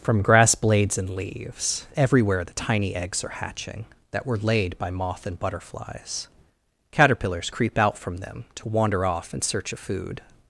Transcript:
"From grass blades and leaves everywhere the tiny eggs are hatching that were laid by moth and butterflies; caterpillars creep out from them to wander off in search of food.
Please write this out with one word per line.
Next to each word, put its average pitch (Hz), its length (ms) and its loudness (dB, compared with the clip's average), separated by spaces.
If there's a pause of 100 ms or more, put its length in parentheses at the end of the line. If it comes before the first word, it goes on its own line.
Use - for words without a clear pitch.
"From 110 220 2
grass 113 320 8
blades 104 420 2
and 92 140 -4
leaves - 720 -8 (100)
everywhere 110 480 4
the - 100 -12
tiny 101 420 -2
eggs 92 280 -4
are - 60 -10
hatching - 560 -10 (260)
that 101 140 -4
were 120 120 0
laid 104 400 2
by 92 120 -4
moth 92 380 -6
and 92 100 -6
butterflies; - 880 -8 (640)
caterpillars 110 580 2
creep - 280 -2
out 104 200 4
from 90 200 -8
them - 280 -12 (100)
to - 140 -10
wander 107 360 2
off 85 280 -4
in 135 80 -6
search - 320 -4
of - 80 -12
food. 92 440 -8 (280)